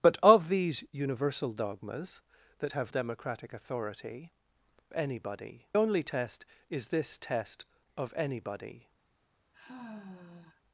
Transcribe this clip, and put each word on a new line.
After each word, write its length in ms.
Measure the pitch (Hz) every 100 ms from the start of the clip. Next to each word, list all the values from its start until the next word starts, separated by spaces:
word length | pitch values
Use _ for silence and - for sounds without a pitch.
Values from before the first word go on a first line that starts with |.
But 160 | 170 -
of 260 | 196 220 160
these 340 | 190 175 143 -
universal 600 | 139 139 123 143 - 135
dogmas 680 | 110 104 101 104 113 185 - _ _ - _
that 140 | 143
have 180 | 147 120
democratic 640 | 131 120 113 135 117 120
authority 800 | 113 - 123 107 98 110 120 165 _ _ _ _ _ _ -
anybody 720 | 143 117 101 101 101 117 _
only 280 | 208 220 196
test 420 | 139 139 120 - - - _
is 180 | 147 110
this 320 | 160 - -
test 480 | - 120 104 - - _ _ -
of 160 | 127 -
anybody. 720 | 143 123 104 101 107 123 - _ _ _ _ _ _ - - 254 233 214 196 180 175 175 165 _ _